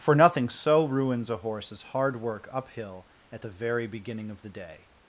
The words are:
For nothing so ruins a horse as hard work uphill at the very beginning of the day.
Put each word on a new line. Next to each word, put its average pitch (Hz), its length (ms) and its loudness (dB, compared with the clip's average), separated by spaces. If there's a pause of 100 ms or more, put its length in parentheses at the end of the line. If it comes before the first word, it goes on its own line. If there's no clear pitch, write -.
For 147 140 6
nothing 147 340 6
so 156 360 4
ruins 131 440 0
a 117 80 -2
horse 107 340 -8
as 104 120 -14
hard 135 360 -2
work 110 320 -6
uphill 104 540 -10 (260)
at 113 120 -12
the 113 80 -12
very 117 360 -2
beginning 107 440 -10
of 101 120 -14
the 107 60 -16
day. 90 400 -16 (200)